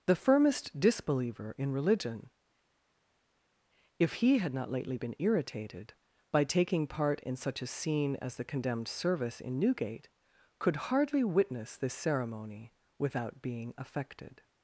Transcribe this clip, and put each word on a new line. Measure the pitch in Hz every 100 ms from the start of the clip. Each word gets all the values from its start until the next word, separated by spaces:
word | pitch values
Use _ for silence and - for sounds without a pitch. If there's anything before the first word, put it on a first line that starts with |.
| -
The |
firmest | 180 - 277 294 269 - 143
disbeliever | 190 - - 135 120 107 107 -
in | 139
religion, | 135 160 214 120 113 - _ _ _ _ _ _ _ _ _ _ _ _ _ _ _ _ _
if | 165
he | - 240 269
had | 165
not | 131 120
lately | 127 -
been | 127 117 -
irritated | 196 214 131 110 107 90 110 _ _ _ _
by | 151
taking | 143 180 180 170 147
part | - 147 143
in | -
such | 127 180 -
a | 123
scene | - 160 151 143 139
as | 127 -
the |
condemned | 123 143 127 117 113
service | - 175 175 120 -
in | 123 127
Newgate, | 214 254 107 113 - _ _ _ _ _
could | 185 151 -
hardly | 262 285 285
witness | 226 170 196 123 113 -
this | 127
ceremony | - 165 139 117 110 107 107 113 _ _ _
without | 143 135 113 -
being | 127 117 117 -
affected. | 135 143 139 - - - _ _